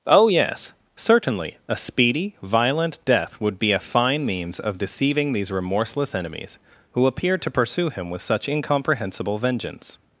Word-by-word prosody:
Oh, 225 +2 +8
yes; 180 - +1 0.2
certainly 130 - +2
a - - -1
speedy, 150 +12 +2
violent 130 +11 +1
death 125 -3 +1
would 105 -3 -2
be 110 -2 +3
a 100 - +3
fine 125 - +1
means 90 -1 -4
of 105 -4 -4
deceiving 140 +7 0
these 100 -2 -3
remorseless 105 +9 -2
enemies, 85 -4 -7 0.4
who 125 +1 +3
appeared 180 +8 0
to - - -3
pursue 130 +8 0
him 95 -10 -8
with 90 0 -7
such 110 +5 -1
incomprehensible 140 -9 -1
vengeance. 125 +1 -4
120 Hz, 155 wpm, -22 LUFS, 100-145 Hz, 0.4 s, Oh